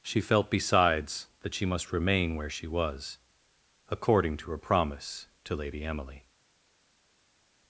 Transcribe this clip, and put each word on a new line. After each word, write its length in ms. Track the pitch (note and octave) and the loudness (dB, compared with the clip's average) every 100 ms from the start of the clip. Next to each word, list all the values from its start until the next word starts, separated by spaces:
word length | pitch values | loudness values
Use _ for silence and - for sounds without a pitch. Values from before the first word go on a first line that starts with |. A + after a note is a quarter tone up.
She 180 | - G#2+ | -2 -4
felt 280 | F#2 G#2+ G2+ | 4 2 4
besides 760 | G2+ - G2 F2 D#2+ D2 - - _ | 0 4 6 6 4 -2 -10 -14 _
that 120 | G2+ | -8
she 120 | - | -4
must 280 | F#2+ F2+ - | -2 -2 -2
remain 420 | F2 F2 G2 E2+ | 0 2 2 0
where 140 | D#2+ D2+ | -2 -6
she 180 | - D#2+ | -10 -4
was, 520 | E2+ D#2+ C#2 - - _ _ _ _ _ _ _ | -2 -2 -4 -14 -16 _ _ _ _ _ _ _
according 480 | - - G#2 D#2+ D2+ | -2 4 4 4 -4
to 140 | - | -8
her 60 | D2+ | -10
promise 680 | - F#2+ D#2 C#2+ - - - _ | 2 2 2 -4 -12 -14 -18 _
to 120 | - | -8
Lady 280 | D#2+ C#2+ D2 | -6 -6 -8
Emily. 420 | D#2 D2+ C2+ C#2 _ _ _ _ _ _ _ _ _ _ _ _ _ _ | -6 -8 -10 -16 _ _ _ _ _ _ _ _ _ _ _ _ _ _